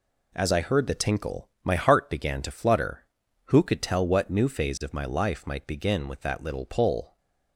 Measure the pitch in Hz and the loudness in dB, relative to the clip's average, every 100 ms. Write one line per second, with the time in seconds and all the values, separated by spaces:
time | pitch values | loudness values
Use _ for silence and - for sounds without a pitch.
0 | _ _ _ - 92 87 - 139 123 - | _ _ _ -4 2 2 2 0 0 -2
1 | - 104 - 50 - _ 95 90 - 139 | 0 0 -2 -8 -12 _ -2 2 4 4
2 | - 76 76 67 - - 113 104 64 - | 2 -6 -4 -4 -8 -2 2 2 0 -8
3 | _ _ _ _ - 135 - - - 92 | _ _ _ _ 4 4 4 -2 0 0
4 | 90 92 - 95 135 - 71 69 71 76 | 4 2 2 0 0 0 -4 -2 -6 -6
5 | 67 69 104 80 - 69 - 73 98 98 | -4 -2 -2 -4 -8 -10 -8 -6 -2 -2
6 | 69 67 71 67 78 67 65 - 113 60 | -4 -6 -6 -6 -6 -6 -6 0 0 0
7 | - _ _ _ _ | -8 _ _ _ _